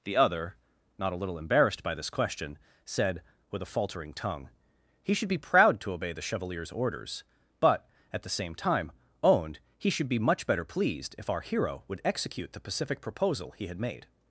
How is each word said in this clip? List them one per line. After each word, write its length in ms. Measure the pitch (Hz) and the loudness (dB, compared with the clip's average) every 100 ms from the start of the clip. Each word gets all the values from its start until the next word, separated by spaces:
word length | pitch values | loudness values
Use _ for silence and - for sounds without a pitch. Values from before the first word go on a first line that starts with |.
The 140 | 101 104 | 0 4
other, 380 | 120 82 85 - _ _ _ - | 4 4 -6 -10 _ _ _ -4
not 160 | 95 | -2
a 20 | |
little 220 | 90 95 85 | -2 -4 -4
embarrassed 460 | 80 127 123 - | 2 4 4 2
by 100 | 87 | -4
this 160 | 78 - | -4 -4
question, 480 | - 110 - 76 73 _ _ | -2 -2 -2 -8 -10 _ _
said, 360 | - - 101 85 - _ _ | -6 0 0 0 -10 _ _
with 100 | 101 | -8
a 60 | 92 | -4
faltering 460 | 120 101 90 76 | -2 -2 -4 -10
tongue, 360 | 76 104 78 67 _ _ _ _ _ | -6 -4 -4 -10 _ _ _ _ _
he 100 | - | -2
should 160 | 202 196 | -2 0
be 80 | 190 | -4
proud 420 | - 180 208 113 | 6 8 8 6
to 100 | 104 | -4
obey 220 | 87 87 | -4 -4
the 80 | 82 | -4
chevalier's 500 | - 101 90 85 80 | -4 -4 -4 -6 -6
orders; 520 | - 123 67 53 - - _ _ _ | -2 -2 -4 -8 -12 -14 _ _ _
but, 280 | 160 107 _ _ _ | 4 4 _ _ _
at 120 | - | -8
the 60 | 92 | -6
same 260 | - 90 | -6 -6
time, 360 | 80 190 139 82 - _ _ | -4 0 0 -2 -10 _ _
owned 380 | 175 131 80 73 _ _ | 6 6 2 -10 _ _
he 140 | 202 | -2
should 180 | - 131 | 0 0
be 100 | 120 | 2
much 280 | 117 185 - | 2 2 2
better 180 | 92 | 0
pleased 480 | 82 180 180 76 - - | 0 -2 0 -2 -8 -8
if 100 | - | -4
our 120 | 87 | -4
hero 420 | - 226 95 69 - | -2 -2 -2 -4 -8
would 140 | 95 | -4
execute 500 | 175 - - - 82 | -2 -2 -6 -6 -10
the 60 | - | -10
pacific 400 | - - 143 139 | -8 -6 -4 -4
proposal 520 | - - 196 123 78 | -6 -2 0 0 -6
he 160 | - 90 | -8 -8
had 120 | 87 | -4
made. 280 | 117 64 - _ _ | -6 -6 -16 _ _